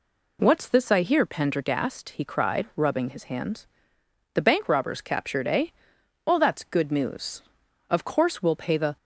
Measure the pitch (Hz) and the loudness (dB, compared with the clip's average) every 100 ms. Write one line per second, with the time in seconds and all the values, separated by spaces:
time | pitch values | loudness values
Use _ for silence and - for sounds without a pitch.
0 | _ _ _ - 208 330 - 254 - 196 | _ _ _ 2 4 4 4 2 4 2
1 | 175 302 - - 143 143 135 123 254 - | 4 2 2 0 0 0 -2 -2 -2 -6
2 | - - 92 - 104 127 220 - 151 131 | -14 -8 -4 -2 0 -2 -4 0 0 0
3 | 127 - - 127 143 220 - _ _ _ | -4 -8 -8 -6 -6 -8 -12 _ _ _
4 | _ _ _ - 156 349 - 143 127 123 | _ _ _ 0 2 2 0 -2 -2 -10
5 | - 131 - 139 131 170 330 _ _ _ | -6 -6 -4 -4 0 -2 -2 _ _ _
6 | _ _ - 339 294 - - 175 147 147 | _ _ 0 2 2 0 -2 -2 0 0
7 | 127 - - - _ _ _ _ _ 170 | -2 -6 -12 -14 _ _ _ _ _ -4
8 | - - 339 - 170 156 - 156 151 147 | 0 0 0 0 -2 -2 -2 0 -2 -4